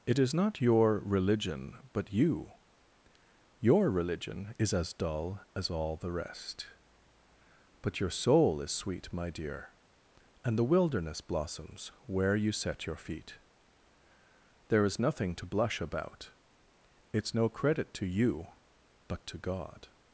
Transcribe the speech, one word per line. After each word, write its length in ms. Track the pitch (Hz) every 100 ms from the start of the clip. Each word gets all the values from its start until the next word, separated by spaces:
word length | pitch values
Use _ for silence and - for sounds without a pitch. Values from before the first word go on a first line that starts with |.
"It 120 | - 127
is 160 | 127
not 280 | 156 208 -
your 360 | 120 113 110 104
religion 880 | 101 98 92 107 101 67 65 - -
but 180 | 107 -
you; 420 | 101 165 92 67 - _ _ _ _ _ _ _ _ _ _
your 320 | 110 180 180
religion 640 | 92 87 85 - 90 101 -
is 140 | 107
as 220 | 95 82
dull 500 | - 87 78 85 101 -
as 160 | - 92
all 280 | 82 80 80
the 140 | 90
rest. 560 | 87 - - - - - - _ _ _ _ _ _ _ - _ _
But 180 | 107 -
your 100 | 92
soul 520 | - 117 156 131 76
is 100 | 73
sweet, 400 | - 101 90 -
my 180 | 87 87
dear, 460 | 82 76 67 - _ _ _ _ _ _ _
and 160 | 120 110
the 120 | 120
wilderness 500 | 180 175 120 80 78
blossoms 680 | - 82 73 - 78 95 - - -
where 300 | 95 95 107
you 180 | 107
set 320 | 104 90 73 -
your 100 | 78
feet. 440 | - 80 - - _ _ _ _ _ _ _ _ _ _ _ _ _
There 160 | 110 101
is 180 | -
nothing 320 | 123 - 95 85
to 100 | 90
blush 360 | 101 110 -
about. 500 | 80 80 78 - - _ _ _ _ _ _ _ _
It's 220 | 107 -
no 160 | 117 113
credit 420 | - 139 151 - -
to 100 | 95
you, 420 | 92 120 78 - - _ _ _ _ _
but 160 | 90 -
to 120 | 85
God." 520 | 92 92 76 - - _ _